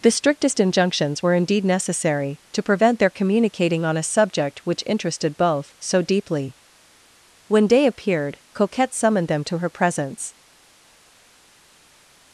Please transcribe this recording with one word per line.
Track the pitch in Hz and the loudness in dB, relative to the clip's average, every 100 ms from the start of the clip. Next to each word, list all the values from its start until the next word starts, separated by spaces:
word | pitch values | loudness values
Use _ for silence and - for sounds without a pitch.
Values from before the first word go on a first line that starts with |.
The | 233 | 2
strictest | 220 285 294 285 - | 2 0 0 0 2
injunctions | 185 185 180 - 147 147 | 2 2 0 0 -2 -2
were | 175 | 0
indeed | 175 175 208 | 0 2 0
necessary, | 190 185 - 170 165 147 139 143 _ | 0 -2 -2 -2 -2 -2 -4 -8 _
to | - | -6
prevent | - 190 226 240 | -2 2 2 4
their | 190 | 0
communicating | - 190 214 220 - 175 165 | 2 0 2 0 0 0 0
on | 165 160 | -2 -2
a | |
subject | 156 - 208 - 143 - | -2 0 2 0 -4 -4
which | - 170 - | -6 -6 -4
interested | 214 170 - 160 147 | -4 -4 -4 -4 0
both | 175 147 143 _ | 0 0 -6 _
so | - 185 | -2 0
deeply. | 170 190 - 151 135 - _ _ _ _ _ _ _ _ _ | 2 -2 0 -6 -6 -12 _ _ _ _ _ _ _ _ _
When | 214 208 | 2 4
day | 240 | 4
appeared, | 285 - - 165 143 - _ | 4 0 -2 -2 -2 -8 _
Coquette | - 202 - 254 | -4 -2 0 -2
summoned | - 220 208 170 | 0 0 2 0
them | 151 | -2
to | 147 170 | -2 -4
her | 175 | -4
presence. | - 175 165 139 127 - _ _ _ _ _ _ _ _ _ _ _ _ _ _ _ _ _ _ _ _ | -2 -2 -2 -6 -8 -14 _ _ _ _ _ _ _ _ _ _ _ _ _ _ _ _ _ _ _ _